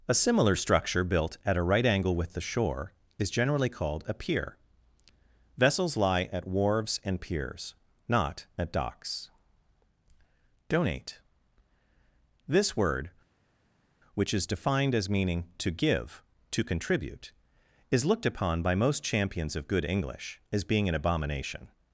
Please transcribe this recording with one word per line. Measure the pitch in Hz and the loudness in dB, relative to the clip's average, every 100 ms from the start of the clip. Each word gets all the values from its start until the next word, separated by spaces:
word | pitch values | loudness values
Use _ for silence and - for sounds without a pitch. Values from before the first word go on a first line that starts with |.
| - | 0
A | |
similar | - - 233 113 | 2 4 6 6
structure | 90 - 85 - 90 | 4 4 2 2 -2
built | 90 87 80 - | 2 2 0 -4
at | - 90 | -2 0
a | |
right | 87 104 | 2 4
angle | 123 98 92 | 4 2 2
with | 85 85 | 0 -2
the | 87 | -6
shore | - 120 98 65 78 _ _ - | -4 -2 -2 -2 -10 _ _ -6
is | 101 | -4
generally | - 127 147 127 | 0 0 2 0
called | - 78 78 - | -2 -4 -4 -6
a | |
pier. | - - 110 - - _ _ _ _ - _ _ _ _ - | -8 -4 -4 -4 -14 _ _ _ _ -20 _ _ _ _ 2
Vessels | - - 180 | 2 4 -2
lie | 117 98 90 90 | 2 2 2 0
at | 92 90 | -4 -2
wharves | 95 101 110 107 - | 0 2 2 -2 -4
and | 98 92 | -2 -4
piers, | - 82 65 - - - _ _ - | -4 -4 -4 -8 -14 -16 _ _ 0
not | 120 76 - - - | 0 0 -6 -12 -6
at | 82 | -2
docks. | 82 60 - - - - _ _ _ _ _ _ _ _ - _ _ _ _ _ | -2 -4 -8 -12 -12 -12 _ _ _ _ _ _ _ _ -20 _ _ _ _ _
DONATE. | 165 120 67 - - _ _ _ _ _ _ _ _ _ _ _ _ - | 0 2 -2 -8 -18 _ _ _ _ _ _ _ _ _ _ _ _ 0
This | 170 208 | 2 2
word, | - 92 65 76 _ _ _ _ _ _ _ _ _ _ | 0 0 0 -6 _ _ _ _ _ _ _ _ _ _
which | - 101 | -2 0
is | 104 - | 0 -2
defined | 104 - 135 139 | -2 0 2 2
as | 117 95 | 0 2
meaning | 101 92 85 87 - | 0 2 0 -4 -6
to | 98 | -4
give, | 82 151 85 58 - _ _ _ | 0 0 0 -2 -16 _ _ _
to | - | -4
contribute, | 113 82 - 175 - - - _ _ _ _ _ _ | -2 -2 0 -2 -2 -12 -18 _ _ _ _ _ _
is | 127 147 | 0 2
looked | 226 - | 2 0
upon | - 90 82 | 0 0 2
by | 87 | 2
most | 92 123 147 | 2 2 0
champions | - 110 98 87 78 78 | -2 0 0 -2 -4 -4
of | 71 | 0
good | 95 | 0
English | 76 98 73 - - - _ | 2 -2 -2 -8 -14 -16 _
as | 104 | -4
being | - 107 98 | 2 2 2
an | |
abomination. | 80 82 82 76 71 67 - - _ _ | 2 2 0 0 -4 -6 -12 -16 _ _